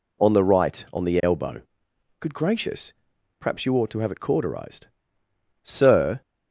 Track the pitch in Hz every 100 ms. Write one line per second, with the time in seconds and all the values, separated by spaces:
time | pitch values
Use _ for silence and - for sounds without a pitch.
0 | _ _ 107 104 95 92 80 - - -
1 | 87 87 87 82 67 - _ _ _ _
2 | _ _ 165 - 165 220 - - - _
3 | _ _ _ _ 123 - 131 127 110 110
4 | 110 - - 160 101 50 50 - - _
5 | _ _ _ _ _ _ - - 135 98
6 | 71 120 _ _ _